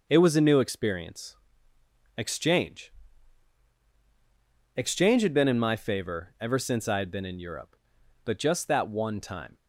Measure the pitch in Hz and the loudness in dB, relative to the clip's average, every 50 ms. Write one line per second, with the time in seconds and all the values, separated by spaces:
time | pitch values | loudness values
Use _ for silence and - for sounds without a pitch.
0 | _ _ 143 160 180 175 147 156 151 151 147 135 123 - - _ - 107 95 87 | _ _ 4 6 6 6 4 4 6 6 6 4 4 0 -4 _ -2 -2 -2 -4
1 | 82 82 - - - - - _ _ _ _ _ _ _ _ _ _ _ _ _ | -8 -12 -14 -16 -18 -18 -20 _ _ _ _ _ _ _ _ _ _ _ _ _
2 | _ _ _ - 117 - - - - 151 175 170 101 71 - - - - - - | _ _ _ -10 -8 -8 -8 -2 0 2 2 2 0 -2 -10 -20 -20 -20 -20 -20
3 | - - _ - - - _ _ _ _ _ _ _ _ _ _ _ _ _ _ | -20 -20 _ -20 -20 -20 _ _ _ _ _ _ _ _ _ _ _ _ _ _
4 | _ _ _ _ _ _ _ _ _ _ _ _ _ _ _ - 127 - - - | _ _ _ _ _ _ _ _ _ _ _ _ _ _ _ -6 -4 -4 0 2
5 | 170 208 240 247 220 185 139 143 139 139 123 117 117 113 113 107 - - 104 98 | 4 4 4 4 2 2 4 4 4 4 4 2 2 0 -2 -2 -2 -4 -4 -4
6 | 90 87 87 82 82 - _ _ 113 117 131 127 - - 127 113 - 117 104 98 | -4 -6 -8 -8 -10 -12 _ _ -4 -2 -2 -2 0 -2 -2 -2 0 -2 -2 -2
7 | 98 90 85 98 95 92 90 90 87 85 80 67 58 _ _ _ _ _ _ _ | -2 -4 -6 -8 -8 -8 -10 -10 -10 -10 -10 -12 -12 _ _ _ _ _ _ _
8 | _ _ _ _ _ - 107 - - 147 175 - - - 151 113 92 104 104 107 | _ _ _ _ _ -6 -6 -2 -2 -2 -2 -2 -2 -2 -2 -2 -2 -2 -4 -4
9 | 110 110 107 101 - - 98 87 65 - - _ _ | -4 -4 -4 -8 -8 -10 -12 -12 -12 -14 -20 _ _